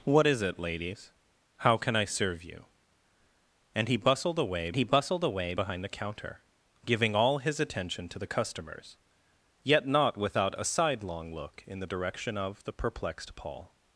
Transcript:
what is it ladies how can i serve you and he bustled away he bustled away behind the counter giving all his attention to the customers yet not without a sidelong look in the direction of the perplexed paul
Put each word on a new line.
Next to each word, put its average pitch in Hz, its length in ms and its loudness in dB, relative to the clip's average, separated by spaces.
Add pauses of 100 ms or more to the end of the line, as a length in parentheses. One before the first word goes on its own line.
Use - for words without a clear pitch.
what 147 220 6
is 139 160 4
it 90 160 0
ladies 85 540 -6 (460)
how 113 200 6
can 113 180 -2
i 107 100 4
serve 90 380 -2
you - 220 -16 (1080)
and 110 120 2
he 127 100 2
bustled 151 420 2
away 90 360 0
he 131 100 2
bustled 143 400 2
away 92 300 -2
behind 92 320 -4
the 101 40 -8
counter - 540 -8 (440)
giving 113 280 2
all 123 240 4
his 143 220 -4
attention 90 480 -4
to - 100 -12
the 92 80 -6
customers - 720 -6 (640)
yet 135 240 4
not 135 320 4
without 101 420 0
a 107 40 -4
sidelong 101 680 -2
look 76 360 -10
in 95 100 -10
the 95 80 -6
direction 92 500 -4
of 98 280 -4
the - 80 -8
perplexed - 640 -6
paul - 400 -14 (200)